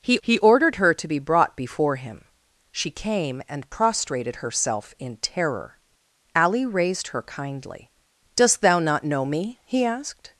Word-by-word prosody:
He 250 -1 +3
he 230 -2 +3
ordered 255 +9 +6
her 175 -4 +5
to 175 - -9
be 155 -2 -2
brought 160 +4 +2
before 140 +3 -2
him. 130 -5 -14 0.5
She 170 - -4
came 160 -9 -4
and 140 -2 -10
prostrated 140 - -1
herself 110 -2 -3
in 125 -4 -11
terror. - - -4 0.6
Ali 180 +10 +3
raised 185 -5 -1
her 125 -2 -7
kindly. 140 +1 -12 0.4
"Dost 245 -1 +5
thou 180 -4 +6
not 150 -3 0
know 145 -3 -2
me?" 175 - -5
he 255 0 0
asked. 245 +5 -5
165 Hz, 155 wpm, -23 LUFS, 135-220 Hz, 0.6 s, ordered